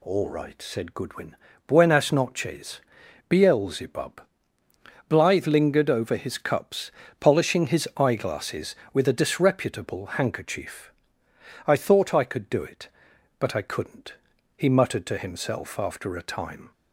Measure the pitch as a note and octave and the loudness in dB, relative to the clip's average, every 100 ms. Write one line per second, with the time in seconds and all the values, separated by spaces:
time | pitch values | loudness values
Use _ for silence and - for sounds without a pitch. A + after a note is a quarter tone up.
0 | G2 G2 E2 D#2+ - - - - F2 - | -2 -2 -2 -6 -12 -14 -10 -8 -8 -10
1 | E2+ - D#2+ - _ _ - D3+ E3+ D3 | -10 -10 -16 -18 _ _ 2 4 6 4
2 | - C#3+ B2+ - F#2 C#2+ - - _ - | 2 0 0 -6 -10 -10 -16 -18 _ -20
3 | - - _ F3+ F#3+ B2+ G2 - - - | -20 -20 _ 4 4 4 -2 -8 -10 -10
4 | C2 - _ _ _ _ _ _ - - | -10 -14 _ _ _ _ _ _ -20 -20
5 | _ D#3 E3 F#3+ D#3+ D3+ D3+ C#3+ D3+ A#2+ | _ 4 6 4 4 4 4 2 2 0
6 | A2+ A2+ C3+ - - G#2+ - - - - | 0 -4 -4 -8 -4 -4 -4 -14 -14 -18
7 | - _ D#3 D3 - F3 D#3 E3 - - | -20 _ 4 4 2 0 2 0 -2 0
8 | C3+ G#2+ F#2 D2 - D#2+ - - - C3+ | 2 2 -4 -6 -8 -10 -10 -14 -4 0
9 | C3 B2+ D3+ - F#3 F#3 A2+ - E2+ F2+ | 0 0 -2 2 2 2 -8 -8 -10 -12
10 | G2 - B2+ - E2+ - D2+ - - _ | -8 -2 -2 -4 -12 -12 -12 -18 -20 _
11 | _ _ _ _ - - - C#3+ - G3 | _ _ _ _ -20 -8 0 0 6 4
12 | F#3 D#3+ B2 B2 G2+ G#2+ - - - _ | 6 0 0 -6 -4 -6 -6 -14 -20 _
13 | _ _ _ _ C3+ A2 - - - - | _ _ _ _ -4 -4 -4 -8 -8 -14
14 | - - _ _ _ _ C#3 C3 B2 A2 | -20 -20 _ _ _ _ 4 4 4 0
15 | - G2+ - E2+ - A2 - - G2 - | -6 -8 -8 -8 -8 -8 -8 -6 -6 -6
16 | F#2+ F2 - - D#2+ D2+ D2+ _ _ | -8 -8 -8 -10 -10 -12 -20 _ _